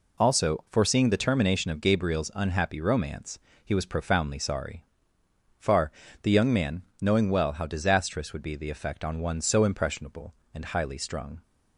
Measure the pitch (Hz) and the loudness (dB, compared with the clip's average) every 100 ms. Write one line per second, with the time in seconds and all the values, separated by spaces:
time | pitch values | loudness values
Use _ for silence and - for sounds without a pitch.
0 | _ _ 117 139 82 78 _ - 104 131 | _ _ 2 2 0 -2 _ 2 4 4
1 | 127 98 - 135 95 95 90 78 95 95 | 4 2 2 2 4 2 -2 0 2 2
2 | 87 80 78 - 98 92 85 73 85 131 | 2 -2 -2 -2 0 0 -2 -2 0 0
3 | 71 71 - - _ _ _ 98 - 80 | -2 -8 -14 -18 _ _ _ -2 0 -6
4 | - 92 76 69 - 69 69 85 _ _ | 2 2 2 -6 -6 -6 -8 -14 _ _
5 | _ _ _ _ _ _ - 98 78 - | _ _ _ _ _ _ 2 2 2 -6
6 | - - 107 104 123 117 71 87 - _ | -20 -6 2 4 4 2 0 -6 -12 _
7 | 98 107 101 95 76 73 80 80 90 95 | 2 2 2 0 0 -4 -6 -2 2 2
8 | - - 76 78 78 73 76 73 - 69 | 2 -8 -8 -8 -8 -8 -8 -6 -8 -6
9 | 78 80 85 82 - 110 104 95 76 - | -6 -4 -4 -2 0 4 2 2 -4 -4
10 | 73 - 82 _ _ 80 78 90 73 67 | -12 -14 -16 _ _ -12 -4 -4 -4 -6
11 | - 78 71 80 _ _ _ | -8 -8 -8 -14 _ _ _